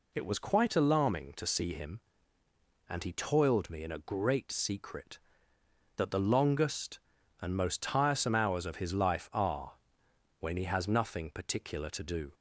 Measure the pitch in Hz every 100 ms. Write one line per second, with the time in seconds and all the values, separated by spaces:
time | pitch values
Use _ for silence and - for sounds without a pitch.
0 | _ - 82 107 - 202 240 170 143 156
1 | 135 82 69 69 - - 87 76 76 107
2 | _ _ _ _ _ _ _ _ _ 90
3 | 90 - - 147 143 113 - 78 80 78
4 | - 98 110 135 - - - 101 - 73
5 | - - _ _ _ _ _ _ _ -
6 | 95 95 98 123 143 143 151 - - -
7 | _ _ _ _ 87 95 92 - - 135
8 | 143 143 120 113 107 90 85 - 87 98
9 | 92 82 - 110 98 107 - - _ _
10 | _ _ _ _ 80 87 90 95 90 113
11 | 110 87 80 - - - - 78 76 -
12 | 80 85 71 _